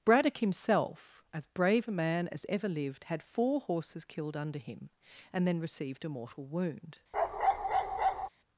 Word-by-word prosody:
Braddock 270 +6 +7
himself, 195 -5 +1
as 155 -2 -8
brave 200 +8 +4
a - - -1
man 170 0 +1
as 150 - -9
ever 205 +2 0
lived, 140 -5 -4
had 165 -1 -3
four 255 - +1
horses 170 - -4
killed 150 -2 -6
under 150 0 -4
him - - -12 0.4
and 185 -1 +2
then 175 -2 +3
received 150 -3 -5
a - - -3
mortal 130 +1 -9
wound. 165 0 -4
165 Hz, 145 wpm, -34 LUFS, 150-190 Hz, 0.4 s, Braddock